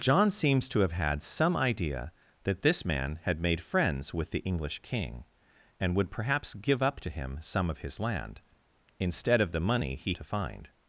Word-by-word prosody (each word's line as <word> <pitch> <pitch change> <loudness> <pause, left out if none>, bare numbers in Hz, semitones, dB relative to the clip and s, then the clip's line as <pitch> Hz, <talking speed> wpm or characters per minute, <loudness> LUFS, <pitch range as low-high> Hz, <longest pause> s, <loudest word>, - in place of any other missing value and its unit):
John 195 +11 +6
seems 140 -7 +4
to 125 - +1
have 95 -4 +3
had 75 -4 0
some 165 - +3
idea 80 - -1 0.3
that 95 -1 -2
this 160 +4 +5
man 75 -2 -2
had 85 -2 -1
made 85 0 +1
friends 70 -3 0
with 80 -2 -3
the - - -1
English 80 -5 -3
king, - - -6 0.5
and 90 -1 0
would 100 -2 +2
perhaps 140 +5 -1
give 130 +6 +1
up 135 +1 +2
to - - -6
him 70 -4 -7
some 85 +2 0
of 80 - -4
his - - -7
land, - - -4 0.6
instead 105 +6 +3
of 100 -6 +2
the 80 - -1
money 90 - +1
he - - -3
to - - -4
find. - - -6
90 Hz, 195 wpm, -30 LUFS, 80-125 Hz, 0.6 s, John